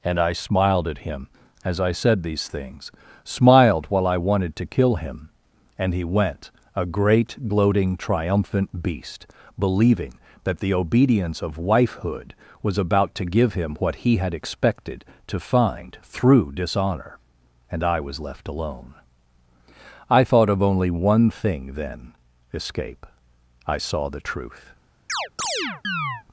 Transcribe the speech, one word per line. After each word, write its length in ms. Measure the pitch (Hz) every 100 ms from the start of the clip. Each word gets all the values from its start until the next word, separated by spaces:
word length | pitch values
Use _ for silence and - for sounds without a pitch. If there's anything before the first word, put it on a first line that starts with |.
And 160 | 90 87
I 140 | 85
smiled 540 | 87 - 95 98 92 85
at 120 | 73
him 280 | - 71 67 _ _ _
as 160 | 90 87
I 120 | 90
said 320 | 85 120 110
these 240 | 82 78 -
things, 440 | 76 67 69 - _ - -
smiled 640 | - - 127 131 123 82 -
while 180 | 98 92
I 100 | 90
wanted 380 | 90 101 87
to 100 | -
kill 300 | 92 - 131
him, 340 | 98 76 67 76 _ _ _ _ -
and 160 | 92
he 100 | 90
went, 460 | 85 98 95 - - _ _
a 120 | - 90
great, 640 | 101 101 110 113 - 120
gloating, 500 | 104 101 101 92 92
triumphant 840 | - 90 82 101 95 98 98 90
beast, 460 | 90 78 - - - - - -
believing 540 | 98 95 117 113 67 - _ -
that 160 | - 87
the 120 | 98
obedience 680 | 92 85 117 135 110 87 78
of 140 | 85 76
wifehood 760 | 87 110 123 - 85 65 - - - -
was 160 | 104 95
about 340 | 85 98 98
to 100 | -
give 300 | 87 98 123
him 200 | 98 80 78
what 160 | 87 -
he 200 | 120 110
had 160 | 90
expected 720 | 82 - - 123 - - 64 - - -
to 140 | 92
find 560 | - 127 117 - - -
through 500 | _ - 127 135 73
dishonor, 680 | 71 90 101 98 82 - - _ _ _ _ _
and 140 | 82
I 160 | 85 82
was 220 | 69 71
left 260 | 73 69 -
alone. 480 | 76 78 65 62 - _ _ _ _ _ _ _ - - - -
"I 140 | 123
thought 260 | 131 120 104
of 140 | 98
only 280 | 98 95 90
one 380 | 85 95 110 117
thing 440 | - 107 76 65
then, 400 | 71 71 62 62 _ _ _ _
escape. 520 | - - - 62 - - _ _ _ _ _ -
I 120 | 73
saw 300 | - 78 71
the 120 | 67
truth. 500 | - - 60 - - _ _ _ - - 554 - - 539 294 175 1077 1077 1077 960 855